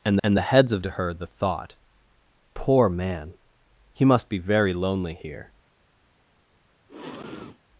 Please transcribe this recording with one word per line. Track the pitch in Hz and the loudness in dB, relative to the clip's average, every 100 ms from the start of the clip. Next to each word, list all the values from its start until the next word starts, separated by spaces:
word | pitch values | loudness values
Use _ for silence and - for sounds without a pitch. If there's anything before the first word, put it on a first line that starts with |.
And | 107 98 | 2 2
and | 107 | 4
the | 98 | 0
heads | - 131 127 | 4 4 4
of | 101 | 0
to | 90 | -4
her | - 87 | -6 -6
the | 85 | -6
thought: | 87 _ 98 82 - - _ _ _ _ _ _ _ | -12 _ -4 -4 -10 -20 _ _ _ _ _ _ _
'Poor | - - 131 107 | -8 2 4 4
man! | 87 92 87 78 - _ _ _ _ _ | 0 -4 -6 -10 -18 _ _ _ _ _
He | - | 2
must | 135 123 - | 4 4 2
be | 98 | -6
very | 90 107 101 | 0 2 2
lonely | 87 95 98 87 | 0 -2 -2 -4
here.' | - 78 71 - _ _ _ _ _ _ _ _ _ _ _ _ _ _ - - - - - 101 98 _ | -8 -14 -14 -18 _ _ _ _ _ _ _ _ _ _ _ _ _ _ -18 -18 -16 -16 -16 -18 -20 _